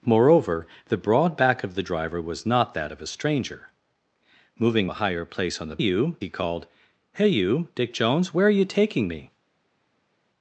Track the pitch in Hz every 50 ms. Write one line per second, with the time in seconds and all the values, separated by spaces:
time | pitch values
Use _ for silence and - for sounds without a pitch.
0 | _ 120 113 110 120 143 170 165 120 95 85 82 85 - - - _ _ 113 92
1 | - 101 110 131 160 180 156 - 131 127 131 - - 98 90 98 90 - 90 80
2 | 80 82 82 87 80 82 82 78 - 107 120 123 113 - - 82 76 73 73 -
3 | 78 - - - - 147 151 135 104 - - - - - _ _ _ _ _ _
4 | _ _ _ _ _ _ _ _ _ _ _ - 113 117 113 110 98 87 - -
5 | 107 98 90 85 85 - - - 95 85 - - 82 78 78 - - 101 90 98
6 | 131 175 160 _ 101 90 - - 92 85 85 85 - _ _ _ _ _ _ _
7 | _ _ _ - 208 214 170 110 90 92 117 160 170 - _ - 123 117 - -
8 | 117 113 131 165 180 - - 170 196 208 208 196 196 190 - 202 208 214 - 151
9 | 107 85 82 78 69 _ _ _ _ _ _ _ _ _ _ _ _ _ _ _
10 | _ _ _ _ _ _ _ _